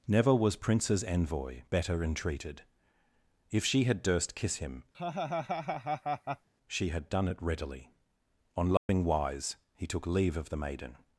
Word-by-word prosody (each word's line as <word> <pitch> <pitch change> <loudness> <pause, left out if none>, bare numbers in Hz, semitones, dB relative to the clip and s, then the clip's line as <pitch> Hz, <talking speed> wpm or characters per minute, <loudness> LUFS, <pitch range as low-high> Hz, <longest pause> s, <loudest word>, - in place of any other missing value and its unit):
Never 115 +6 +7
was 110 -5 +5
prince's 110 -3 +2
envoy 75 -8 -2
better 90 -2 +1
entreated. 80 -2 -3 0.9
If 110 -1 +2
she 135 -1 +6
had 120 -1 +2
durst 90 -3 +2
kiss - - -1
him, 65 -1 -8 1.8
she 95 - -1
had 80 -2 -5
done 95 -1 +1
it 90 - -2
readily. 75 -6 -5 0.6
On 90 0 +2
loving 95 0 +3
wise 75 -5 0 0.2
he - - -7
took - - -3
leave 90 -1 +2
of 80 -1 -6
the 80 - -4
maiden. 70 -2 -7
85 Hz, 140 wpm, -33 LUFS, 75-95 Hz, 1.8 s, Never